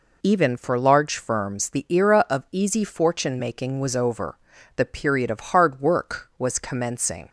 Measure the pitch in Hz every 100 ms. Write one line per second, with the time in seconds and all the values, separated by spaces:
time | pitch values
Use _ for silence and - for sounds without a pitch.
0 | _ _ 196 208 139 120 - 123 131 143
1 | 151 - - 110 101 101 - 143 - 175
2 | 202 214 - 139 - 185 202 220 202 -
3 | 165 170 151 127 120 - 127 135 135 123
4 | 123 113 82 - _ - - - 123 -
5 | 151 135 117 107 - 185 165 135 143 170
6 | - - - _ 127 - - 127 120 120
7 | - 85 -